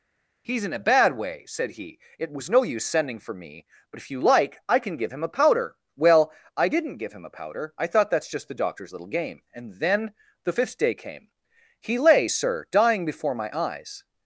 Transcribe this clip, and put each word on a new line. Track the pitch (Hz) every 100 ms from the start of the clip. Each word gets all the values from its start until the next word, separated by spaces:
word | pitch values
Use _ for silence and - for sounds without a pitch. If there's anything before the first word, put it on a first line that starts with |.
| _ _ _ _ -
'He's | 247
in | 202
a | 120 139
bad | 262 185 123
way,' | 98 78 -
said | - 127
he, | 104 87 - _ -
'it | 156
was | 143 131
no | 240
use | 214 113 -
sending | 165 143 113
for | -
me. | 98 82 78 _ _ _
But | -
if | -
you | 131
like | 180 262 180 - -
I | 254
can | 220 151
give | 110
him | 131
a | 165
powder.' | - 302 185 90 _ _ -
Well, | 165 160 151 - -
I | - 180
didn't | 311 311 131
give | 104
him | 101
a | 82
powder, | - 78 95 156 -
I | 170
thought | 214 208
that's | 160 -
just | 147 -
the | 120
doctor's | 95 - 87
little | 87 90
game; | 156 143 82 _
and | 120 120 92
then | 160 208 220 _ _ _
the | -
fifth | 170 247 -
day | 135
came. | 104 104 73 _ _ _ _ _ _
"He | - 240
lay, | 311 233 113
sir, | - 127 85 76
dying | 196 233 214 160
before | 139 151 120
my | 107 156
eyes. | 156 76 - - _ _